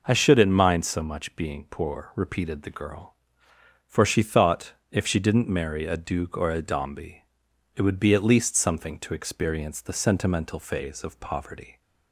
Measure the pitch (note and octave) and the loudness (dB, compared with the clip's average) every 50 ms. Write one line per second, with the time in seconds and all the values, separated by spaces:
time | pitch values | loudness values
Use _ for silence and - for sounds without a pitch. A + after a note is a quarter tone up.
0 | _ - B2+ - - - D3 A#2+ G#2 G2 F#2+ F#2+ F#2+ F2+ F2 E2+ E2 - - E2+ | _ 2 2 4 8 8 8 8 8 6 6 6 6 6 4 2 -2 -4 -4 -4
1 | D#2 D#2 D2+ D2 - - _ - E2 D2+ D2 C#2+ C#2+ _ - - E2 D2 C#2+ C#2+ | -6 -6 -8 -10 -12 -14 _ -8 -8 -8 -8 -12 -14 _ -8 -6 -6 -6 -6 -10
2 | E2+ - _ A2 F#2 - - - F2+ D#2+ D#2 C#2+ - - - - D2+ D2 - - | -12 -10 _ -6 -6 -4 -4 -6 -4 -6 -8 -10 -12 -14 -12 -12 -12 -12 -12 -14
3 | - - _ _ _ _ _ _ _ _ _ _ _ _ _ _ _ _ - - | -18 -20 _ _ _ _ _ _ _ _ _ _ _ _ _ _ _ _ 2 4
4 | G#2+ - - A#2 G#2+ - - A#2+ G2 E2+ E2+ - - - _ _ _ _ - G#2 | 4 4 4 0 0 4 4 4 6 6 2 0 -6 -20 _ _ _ _ -4 -4
5 | - - - G#2 F#2+ G#2+ G#2+ A#2+ A#2 - F#2+ F2 E2 D#2 D2+ D#2 D#2+ E2 E2+ E2 | -2 0 -2 2 2 4 2 2 2 0 -2 -2 -2 -4 -6 -6 -4 -4 -6 -6
6 | E2+ - F2+ F2 F2 E2+ - - F2+ E2 D#2+ E2 D#2 - F2 C#2+ C#2 C#2 C#2+ D2 | -4 -4 -4 -4 -4 -4 -4 -4 -2 -2 -2 -4 -4 -4 -4 -4 -4 -6 -10 -12
7 | D#2+ D#2 D#2+ - _ _ _ _ _ _ _ _ _ _ _ - G2 G2 F#2+ F#2 | -16 -16 -18 -20 _ _ _ _ _ _ _ _ _ _ _ 0 0 0 0 2
8 | G#2+ G#2 G2+ G2+ G2 A2 B2 A#2 - - - - - - E2 D#2 - D#2 D2 D2 | 4 4 4 4 6 4 4 4 4 0 -2 -2 0 0 -2 -4 -6 -10 -12 -12
9 | - - E2 D#2 - - - - F2 D#2+ D#2+ D#2+ D2+ D#2 D#2 - - - - - | -10 -10 -10 -8 -8 -12 -6 -4 -4 -4 -2 -4 -6 -8 -10 -12 -12 -10 -8 -2
10 | - A#2 G2+ F#2 - F#2 F2+ E2 D#2+ - - D#2 - - - C#2+ C#2 C#2 - - | 2 2 2 2 0 0 0 -2 -4 -6 -10 -12 -8 -8 -8 -6 -6 -10 -12 -10
11 | - E2 - _ - - - C#2 C#2 - - - - - - _ _ _ _ _ | -12 -12 -12 _ -10 -8 -8 -8 -8 -10 -18 -18 -18 -20 -20 _ _ _ _ _
12 | _ _ | _ _